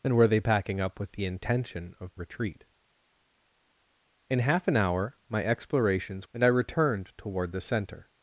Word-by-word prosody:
And 130 -3 +2
were 115 -1 +8
they 110 -1 +4
packing 105 -4 +1
up 95 0 -3
with 100 -2 -7
the 100 - -4
intention 95 -2 -4
of 90 +1 -14
retreat? 85 -3 -7 1.6
In 130 -1 +2
half 155 +9 +2
an - - +4
hour 95 +5 +1
my 110 -3 -1
explorations 105 - 0
and 120 +1 0
I - - +9
returned 125 - +2
toward 90 -4 -5
the 95 - -4
center. 110 -3 -4
105 Hz, 160 wpm, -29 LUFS, 95-120 Hz, 1.6 s, I